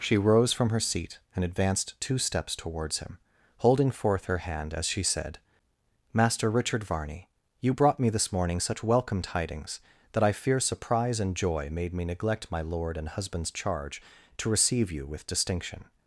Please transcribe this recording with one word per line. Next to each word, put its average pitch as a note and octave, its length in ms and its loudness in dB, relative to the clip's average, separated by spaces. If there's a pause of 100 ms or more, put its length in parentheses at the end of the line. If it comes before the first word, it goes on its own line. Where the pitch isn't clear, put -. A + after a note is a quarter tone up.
She - 160 4
rose A2 340 6
from A#2 200 2
her A2+ 80 2
seat, - 400 -4 (160)
and F2+ 100 2
advanced F#2+ 560 0
two C3 160 -2
steps - 380 -2
towards D#2+ 440 -6
him, - 200 -12 (380)
holding C3 340 4
forth G2+ 340 0
her F2+ 140 0
hand D#2+ 340 -6
as E2 140 -4
she - 160 -2
said, D2+ 340 -4 (760)
"Master A2+ 380 2
Richard A#2 340 0
Varney, D#2+ 460 -6 (300)
you B2 120 2
brought C#3+ 300 4
me A#2+ 80 4
this G#2+ 240 0
morning F2 300 0
such - 240 -4
welcome A2 380 2
tidings, D#2 580 -6 (320)
that A2 100 2
I G#2 100 6
fear C3 280 0
surprise A#2+ 580 0
and F#2+ 180 0
joy D#2+ 360 0
made E2+ 220 -4
me F2+ 100 -2
neglect G#2+ 480 -2
my E2 100 -2
lord E2 340 -4
and D#2 120 -6
husband's F2 420 -6
charge D2 500 -4 (380)
to - 120 -2
receive A2 420 2
you C#2 160 -6
with D2+ 180 -10
distinction. - 600 -4 (200)